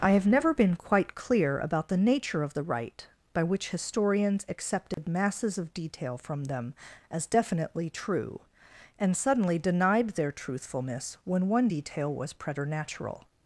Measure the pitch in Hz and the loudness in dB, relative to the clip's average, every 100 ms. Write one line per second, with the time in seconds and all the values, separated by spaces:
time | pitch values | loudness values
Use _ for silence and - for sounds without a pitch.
0 | 190 202 196 262 320 311 202 175 - 202 | 6 6 6 6 4 4 4 4 2 2
1 | - - - 240 143 139 156 160 - 185 | 2 -6 0 2 4 0 0 -2 0 2
2 | 208 277 - 160 143 151 165 120 117 - | 4 2 0 -2 -2 -4 -4 -4 -4 -12
3 | - _ _ 180 165 196 - 180 - - | -20 _ _ -2 0 0 -2 -6 -4 0
4 | 202 202 202 196 - 180 - 185 - - | 2 2 2 0 -4 -8 -4 -4 -4 -8
5 | 151 175 202 - 220 190 165 - 160 - | -4 0 -2 -2 -4 -4 -8 -8 -10 -6
6 | 127 123 - 143 139 131 120 - - - | -8 -6 -6 -6 -4 -4 -6 -12 -20 -20
7 | _ 160 - 226 233 165 160 165 170 - | _ -8 0 0 2 -2 -2 -4 -6 -8
8 | - 170 - - _ _ - - - _ | -4 -2 -2 -10 _ _ -20 -20 -20 _
9 | 196 180 269 262 185 170 180 175 185 220 | 0 2 2 2 2 2 2 4 4 4
10 | 226 180 143 - - 127 - 135 131 123 | 2 0 -2 -4 -8 -8 -6 -6 -6 -6
11 | - - - 185 185 226 247 151 147 - | -10 -12 -2 0 2 2 2 0 -4 -4
12 | 147 131 135 - - 143 143 156 151 - | -4 -4 -8 -6 -6 -4 -4 -4 -6 -8
13 | - - _ _ | -8 -10 _ _